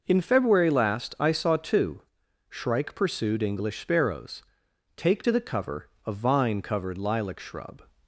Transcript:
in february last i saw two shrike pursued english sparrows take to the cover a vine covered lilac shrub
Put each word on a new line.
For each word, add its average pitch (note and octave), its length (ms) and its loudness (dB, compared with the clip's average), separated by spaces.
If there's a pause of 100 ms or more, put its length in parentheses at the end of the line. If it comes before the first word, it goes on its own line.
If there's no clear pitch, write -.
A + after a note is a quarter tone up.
in F#3 120 4
february G3+ 520 4
last A#2 480 2
i D#3 120 2
saw D#3+ 260 2
two C#3+ 440 0 (480)
shrike - 460 -4
pursued A2 480 -2
english G2+ 360 -4
sparrows A2+ 640 -2 (540)
take F#3+ 260 2
to A#3+ 100 2
the A#3 100 2
cover F#2 480 -6 (180)
a A2+ 40 -4
vine A2+ 500 0
covered F#2 360 -4
lilac G#2 420 -4
shrub - 440 -14 (240)